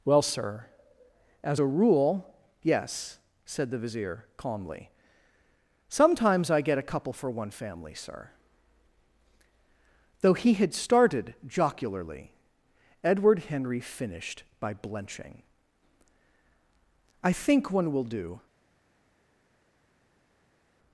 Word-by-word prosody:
"Well, 145 +1 +6
sir, 115 -5 -4 0.8
as 145 +1 0
a 145 - +4
rule, 180 - +3 0.3
yes," - - -1 0.3
said 140 -6 -5
the 130 - -4
vizier, 115 -3 -7
calmly. 105 -4 -9 1.0
"Sometimes 215 - +5
I 150 -2 +5
get 145 -2 +1
a 135 0 -6
couple 135 -3 -5
for 130 -1 -7
one 115 -3 -7
family, 85 -8 -12
sir." - - -13 1.9
Though 190 -2 +7
he 240 +5 +4
had 200 -3 +1
started 220 - +4
jocularly, 95 -7 -3 0.7
Edward 200 0 +5
Henry 130 -4 -4
finished - - -9 0.2
by 105 -1 -5
blenching. 105 0 -12 1.8
"I 180 - +3
think 275 - +2
one 180 -6 +1
will 135 -2 -1
do 95 -7 -9
140 Hz, 95 wpm, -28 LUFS, 115-185 Hz, 1.9 s, Though